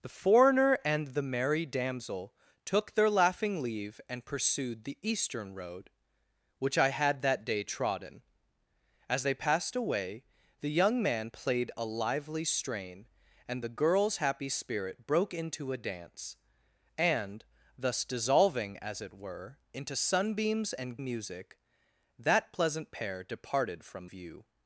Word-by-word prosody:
The - - -11
foreigner 265 +5 +7
and 150 -1 0
the 145 +3 -1
merry 140 +4 0
damsel 125 - -5 0.3
took 210 +2 0
their 215 0 +5
laughing 190 -1 +3
leave 110 -3 -6
and 125 -1 -7
pursued 130 -5 0
the 140 - -8
eastern 125 - -2
road, 90 0 -11 0.7
which 135 0 -1
I 135 - +7
had 145 0 +1
that 135 -5 +1
day 105 -1 -1
trodden; - - -4 0.8
as 125 +3 0
they 135 -1 +1
passed 155 - +1
away 110 - -2 0.4
the 145 - -3
young 205 +9 +4
man 115 - 0
played 125 +1 -2
a 115 - -3
lively 145 +8 -3
strain 100 - -2 0.4
and 125 0 -4
the 115 0 -7
girl's 195 - +3
happy 140 -2 -1
spirit 105 -2 -4
broke 175 +7 +2
into 160 -5 -5
a - - -3
dance, 90 -7 -9 0.6
and, 115 - +1 0.3
thus 125 -3 0
dissolving, 125 - +3
as - - -7
it - - -10
were, 135 +2 -12
into 140 +1 -7
sunbeams 215 +2 +1
and 125 -1 -8
music, 115 -9 -8 0.6
that - - +3
pleasant 160 -2 -1
pair 95 -4 -6
departed 105 - -3
from 90 -1 -13
view. 90 -2 -15
135 Hz, 140 wpm, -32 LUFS, 115-165 Hz, 0.8 s, foreigner